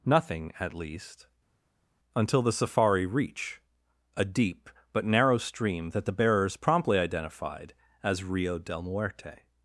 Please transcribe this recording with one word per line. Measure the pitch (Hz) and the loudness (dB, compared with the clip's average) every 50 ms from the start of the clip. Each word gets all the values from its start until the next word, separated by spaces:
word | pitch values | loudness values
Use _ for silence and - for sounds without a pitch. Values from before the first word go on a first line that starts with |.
| _ | _
Nothing, | 127 143 160 160 - 82 80 80 80 - - | 4 4 4 4 0 -8 -6 -8 -10 -6 -6
at | 92 85 80 | -6 -6 -6
least, | 85 82 76 78 85 - - - _ - _ _ _ _ _ _ _ _ _ _ _ _ _ _ _ _ _ _ | -8 -10 -8 -10 -12 -12 -16 -20 _ -20 _ _ _ _ _ _ _ _ _ _ _ _ _ _ _ _ _ _
until | 120 107 - - 135 | 0 0 2 2 2
the | 120 120 | 2 2
safari | 107 - 120 117 - 123 113 107 98 92 92 | 2 0 -2 0 4 4 6 6 4 4 2
reach | 90 104 147 131 - - - - - - - _ _ _ _ _ _ _ _ _ _ _ | 0 0 -2 -2 -4 -6 -10 -10 -10 -12 -16 _ _ _ _ _ _ _ _ _ _ _
a | - 98 | -4 -4
deep | 98 95 127 120 92 82 _ _ - _ - _ _ | 0 2 0 0 0 0 _ _ -20 _ -20 _ _
but | - 110 95 | -4 -2 0
narrow | 107 110 113 131 135 123 117 | 2 4 4 6 4 4 2
stream | - - - - 117 104 90 82 82 85 | 0 -6 -6 -4 -2 -2 -2 -2 -6 -4
that | - 107 - | -4 -4 -4
the | - 95 | -4 0
bearers | - 117 113 110 101 95 95 - | 2 4 4 4 4 2 0 -2
promptly | - - 151 160 175 165 123 104 | -2 0 2 2 2 2 2 2
identified | 92 87 82 90 82 80 78 - - 80 73 71 - 80 80 - _ _ _ _ _ | 2 2 0 -2 -6 -6 -8 -10 -8 -8 -8 -8 -10 -14 -16 -18 _ _ _ _ _
as | - 104 95 90 95 | -4 -2 -2 -2 -4
Rio | 92 92 92 90 87 90 | -4 -2 -2 0 -2 -4
Del | 82 85 - 82 82 | -4 -6 -8 -8 -6
Muerte. | 87 90 92 104 107 98 - - - 85 85 - _ _ _ _ | -6 -6 -4 -4 -4 -4 -6 -8 -16 -18 -18 -18 _ _ _ _